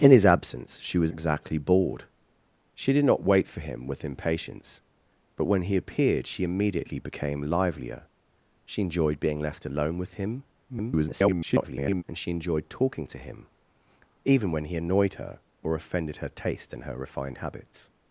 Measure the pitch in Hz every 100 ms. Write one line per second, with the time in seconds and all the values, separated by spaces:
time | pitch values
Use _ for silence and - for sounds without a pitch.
0 | 143 127 95 85 - 62 - - - 87
1 | 82 80 82 76 - 78 73 92 82 -
2 | - _ _ _ _ _ _ - - 139
3 | 143 110 90 98 - - 78 60 65 69
4 | 73 67 82 82 - 50 - - _ _
5 | _ _ _ - 78 98 90 98 - -
6 | 139 76 65 - 87 92 104 87 - 67
7 | - - 73 71 71 85 95 73 60 60
8 | - _ _ _ _ _ - - 92 82
9 | 78 76 78 76 76 - 69 71 76 87
10 | 90 - 98 127 - _ _ 123 110 101
11 | 78 - 104 90 82 123 - 67 69 95
12 | - 82 - 87 78 78 - - 131 -
13 | 80 - 67 53 - _ _ _ _ _
14 | _ _ - 135 101 80 78 85 85 95
15 | 101 - 50 - _ _ 80 80 - 87
16 | 80 76 71 - 92 - - 62 67 62
17 | 67 - 69 65 80 57 - - - _
18 | _